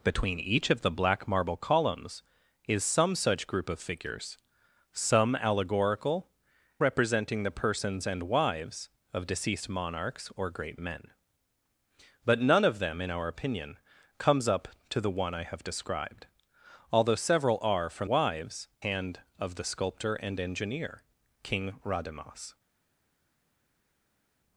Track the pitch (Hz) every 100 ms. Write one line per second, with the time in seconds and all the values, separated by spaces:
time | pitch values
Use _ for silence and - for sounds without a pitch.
0 | - - 101 87 80 120 - - 98 82
1 | 92 98 - 95 87 85 - 156 139 82
2 | 87 - _ _ _ _ - 104 - -
3 | 175 185 - 95 - 95 85 85 - 87
4 | - - - - _ _ _ _ _ -
5 | - 113 113 131 110 101 92 101 101 104
6 | 139 175 - _ _ _ _ _ 139 -
7 | 117 113 104 110 98 - 113 101 104 95
8 | 101 90 87 127 147 80 90 - - _
9 | _ - 90 90 113 98 - 92 87 82
10 | 98 - - - 92 85 80 - 87 80
11 | - _ _ _ _ _ _ _ _ _
12 | - _ - 117 127 175 202 104 90 82
13 | 90 87 82 - 139 104 73 - _ -
14 | _ _ - 143 113 95 - - _ 120
15 | 104 92 87 85 85 95 - - - 82
16 | - - - _ _ _ - - _ 113
17 | 113 110 - 170 139 110 110 95 85 -
18 | 104 135 139 80 85 - - _ 107 98
19 | 92 87 _ _ 95 87 - - 95 -
20 | 110 110 101 95 90 90 104 139 135 -
21 | _ _ _ _ - 98 95 - 101 90
22 | 82 76 - - - _ _ _ _ _
23 | _ _ _ _ _ _ _ _ _ _
24 | _ _ _ _ _